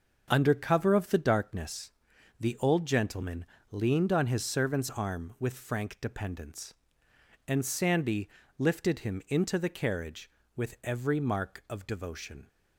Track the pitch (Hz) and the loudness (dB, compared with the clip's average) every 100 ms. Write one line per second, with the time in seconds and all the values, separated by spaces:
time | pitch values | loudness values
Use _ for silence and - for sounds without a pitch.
0 | _ _ _ 135 143 143 - 165 190 202 | _ _ _ 4 4 2 2 2 4 4
1 | 180 196 135 110 - 92 80 - - _ | 4 2 4 2 0 -8 -8 -10 -14 _
2 | _ _ - _ 117 120 135 170 156 131 | _ _ -20 _ -4 2 2 2 4 2
3 | 107 98 92 85 85 - _ 101 117 147 | 2 -2 -6 -6 -10 -20 _ 0 2 4
4 | 185 180 127 123 - 135 135 139 131 - | 4 2 2 0 0 0 2 0 -2 -4
5 | 101 87 85 - 127 127 - 113 104 - | -4 -4 -8 -4 -6 -6 -6 -4 -4 -6
6 | 117 - 101 85 76 - - _ _ _ | -10 -6 -6 -6 -10 -14 -16 _ _ _
7 | _ _ _ _ - 135 131 - 180 175 | _ _ _ _ -2 0 0 0 2 2
8 | 131 104 98 - _ - 139 165 185 160 | 2 -2 -4 -14 _ 2 2 2 0 0
9 | 113 95 - 147 185 180 170 - 123 90 | -2 -6 -2 0 2 0 -2 -2 -2 0
10 | 80 80 - _ _ - 117 - - 120 | -4 -12 -20 _ _ -6 -6 -6 -6 -2
11 | 131 151 135 98 92 - - 110 95 101 | 0 0 2 0 -2 -8 -10 -10 -6 -6
12 | 90 78 - 73 65 _ _ | -6 -8 -12 -14 -18 _ _